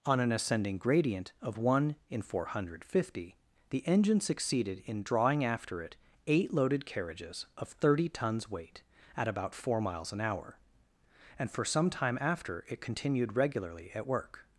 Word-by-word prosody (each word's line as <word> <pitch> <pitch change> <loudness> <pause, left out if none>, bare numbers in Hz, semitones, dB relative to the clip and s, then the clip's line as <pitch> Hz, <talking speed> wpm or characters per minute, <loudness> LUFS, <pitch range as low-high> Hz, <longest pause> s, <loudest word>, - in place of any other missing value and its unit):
On 135 -2 +4
an 120 -1 +3
ascending 105 -3 +1
gradient 120 - +2
of 110 0 -5
one 135 +5 +4
in 115 -5 -4
four - - -3
hundred 85 -5 -6
fifty, 95 - -1 0.3
the 135 +3 -3
engine 205 +4 +6
succeeded 120 - 0
in 105 -3 -5
drawing 125 +6 +4
after 115 -6 -2
it 80 -1 -10 0.3
eight 155 +4 +4
loaded 140 -2 +2
carriages 80 -8 -6
of - - -8
thirty 155 +3 +4
tons' 110 -5 -3
weight 85 -5 -10 0.3
at - - -1
about - - -3
four 115 -3 0
miles 90 -6 -3
an 100 - -6
hour; 110 -3 -3 0.8
and - - -3
for - - -2
some 165 +4 +3
time 125 -7 0
after 170 +5 -2
it 120 - -8
continued 120 -2 -1
regularly 90 - -1
at - - -6
work. - - -4
120 Hz, 165 wpm, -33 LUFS, 100-140 Hz, 0.8 s, engine